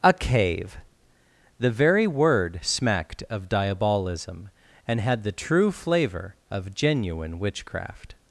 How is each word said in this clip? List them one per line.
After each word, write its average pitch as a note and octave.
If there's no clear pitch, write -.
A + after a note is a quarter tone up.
A F#3
cave! F#2
the B2
very D#3+
word C3+
smacked -
of F#2+
diabolism, G2
and A#2
had A#2
the G#2
true F#3
flavor G#2
of G2
genuine E2+
witchcraft. -